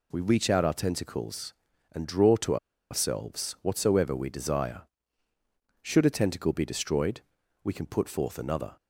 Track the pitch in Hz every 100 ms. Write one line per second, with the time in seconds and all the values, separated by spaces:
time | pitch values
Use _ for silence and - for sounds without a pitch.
0 | _ 87 90 117 - 95 85 78 95 85
1 | - - 55 - - _ _ _ _ 80
2 | 80 90 104 113 - - _ _ _ -
3 | - 53 110 - - - 92 - 107 98
4 | 85 65 67 67 69 71 62 76 - _
5 | _ _ _ _ _ _ _ _ - 160
6 | 151 - 101 - 82 73 78 - - 73
7 | 78 120 _ _ _ _ 104 - 80 -
8 | - - 64 - 64 78 57 -